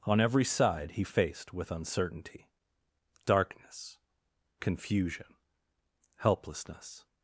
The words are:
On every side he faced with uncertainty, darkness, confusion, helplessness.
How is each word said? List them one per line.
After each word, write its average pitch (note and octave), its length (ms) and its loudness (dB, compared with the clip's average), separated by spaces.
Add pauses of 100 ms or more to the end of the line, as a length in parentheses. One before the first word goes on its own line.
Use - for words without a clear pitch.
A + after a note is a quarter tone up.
On G#2 160 4
every A#2 240 4
side D#2+ 480 0
he G2 120 -4
faced - 500 -2
with F2 180 -6
uncertainty, E2 800 -6 (760)
darkness, - 720 0 (640)
confusion, F#2 760 -2 (800)
helplessness. - 880 -2 (200)